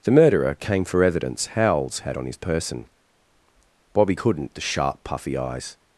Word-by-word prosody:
The - - +1
murderer 155 +2 +7
came 100 -3 -1
for 90 0 +2
evidence 85 -9 -1
Howells 65 - +2
had - - -7
on 65 - -6
his 65 - -9
person." 80 -7 -4 1.1
Bobby 100 -3 +4
couldn't 90 - -2
the - - -11
sharp, 70 0 -2
puffy 65 -1 -6
eyes. 65 -1 -7
80 Hz, 160 wpm, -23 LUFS, 65-95 Hz, 1.1 s, murderer